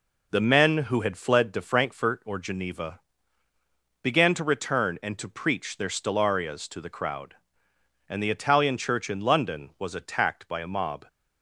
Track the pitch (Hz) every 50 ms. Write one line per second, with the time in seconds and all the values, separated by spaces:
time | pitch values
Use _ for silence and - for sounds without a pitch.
0 | _ _ _ _ _ _ - 101 107 117 131 143 151 156 156 156 139 107 127 117
1 | 101 104 92 - - - 123 120 117 107 95 104 87 - - 123 135 123 - -
2 | - 113 123 - _ 110 101 95 90 - 95 92 92 90 85 82 85 80 85 -
3 | _ _ _ _ _ _ _ _ _ _ _ _ _ _ _ _ _ _ _ _
4 | - 127 117 160 170 175 180 170 160 151 143 135 - - 143 127 110 92 85 -
5 | - 104 104 - - 101 _ - - 165 127 92 - - - - 101 92 - -
6 | - 107 98 104 107 104 98 92 85 78 73 71 - - - 90 80 85 - -
7 | 90 78 73 69 69 - - _ _ _ _ _ _ _ _ _ _ _ _ _
8 | _ _ 101 101 104 107 107 - - 139 143 147 147 139 131 120 - - 120 117
9 | - - 101 95 104 120 147 160 120 90 82 76 71 69 _ _ 98 90 90 85
10 | - - - - 110 82 - _ - _ 85 82 85 87 98 98 92 78 71 71
11 | - - _ _ _ _ _ _